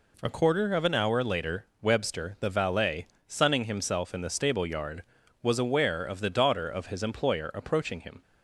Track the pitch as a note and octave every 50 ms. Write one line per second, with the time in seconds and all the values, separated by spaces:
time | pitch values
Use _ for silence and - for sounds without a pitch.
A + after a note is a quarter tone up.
0 | _ _ _ - - A#2 - - E3 D#3+ D#3+ F#3+ G#3+ G3+ G3 E3 D#3 F3 D#3+ A#2
1 | G#2 A2 A2+ B2 B2+ A2+ F#2 E2+ D#2 D#2+ F2 F#2+ - _ _ _ - A2 A2+ G#2+
2 | G2+ - - - D#2+ F2+ G2+ _ - G#2 F#2 G#2 F#2+ F#2 F2+ G#2 A2 F2+ D2+ E2
3 | F2 _ _ _ _ _ - - D3+ D3 D3 C3 A2+ G#2+ G#2+ G2+ - - G2+ F2
4 | F2+ - - F2+ F2 E2 - - C#3 C#3+ C3 G2 F2 E2 D#2+ D#2 D2+ D2+ D#2 F2
5 | - _ _ _ _ _ _ _ - A#2+ A#2 A#2+ B2 A#2+ B2+ D3+ D3+ G#2+ E2 E2
6 | F2+ - G2 F2+ G#2 G2 F2+ A#2+ B2+ C#3 A#2+ F#2 E2 D#2 - F#2 F2 - G#2 F2
7 | G#2+ A2 A2+ - - C3+ G#2+ D#2+ D#2 - - G#2 - - D#3 D#3+ D3+ - - E2
8 | - D2+ - - _ _ _ _